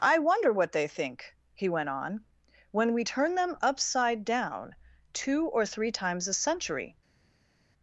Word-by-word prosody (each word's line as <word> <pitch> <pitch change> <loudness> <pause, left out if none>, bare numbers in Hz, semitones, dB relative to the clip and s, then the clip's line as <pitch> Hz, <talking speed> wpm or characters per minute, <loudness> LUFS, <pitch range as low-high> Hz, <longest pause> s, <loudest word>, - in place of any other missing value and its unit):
"I 320 - +8
wonder 355 +7 +4
what 180 -6 +1
they 150 - +1
think," 135 -3 -7 0.2
he 195 - -2
went 160 -4 -1
on, 165 +11 -5 0.5
"when 230 +3 +2
we 235 0 0
turn 295 +9 +1
them 360 -3 0
upside 245 -3 +2
down 240 +3 -3 0.4
two 295 +4 0
or 225 -2 +2
three 220 +3 -2
times 180 -5 -2
a 195 - 0
century? 310 - -1
230 Hz, 155 wpm, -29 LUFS, 190-285 Hz, 0.5 s, I